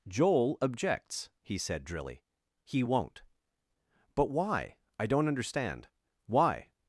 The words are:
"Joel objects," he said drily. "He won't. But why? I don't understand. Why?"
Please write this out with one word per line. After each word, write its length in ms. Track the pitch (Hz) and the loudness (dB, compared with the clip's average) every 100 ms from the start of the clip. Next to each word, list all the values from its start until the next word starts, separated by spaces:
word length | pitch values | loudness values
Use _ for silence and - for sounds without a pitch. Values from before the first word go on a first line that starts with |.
| - | -6
"Joel 500 | 95 180 160 120 - | 2 4 6 2 0
objects," 680 | 135 120 190 - _ - - _ | -2 -2 -2 -2 _ -12 -12 _
he 160 | - 98 | -8 -6
said 260 | - 80 | -2 -4
drily. 400 | 71 82 67 62 _ _ _ _ | -4 -8 -8 -12 _ _ _ _
"He 200 | - 139 | -4 -2
won't. 420 | 120 127 80 - - _ _ _ _ _ _ _ _ - | 0 0 -2 -12 -20 _ _ _ _ _ _ _ _ 0
But 140 | 143 | 0
why? 480 | 143 202 135 62 _ _ - | 0 0 -2 -4 _ _ -6
I 80 | 107 | 0
don't 220 | 135 151 | 2 2
understand. 600 | 135 117 147 113 62 - _ _ _ - | 0 -2 -4 -4 -6 -14 _ _ _ 0
Why?" 440 | 120 160 69 - _ | 4 4 0 -10 _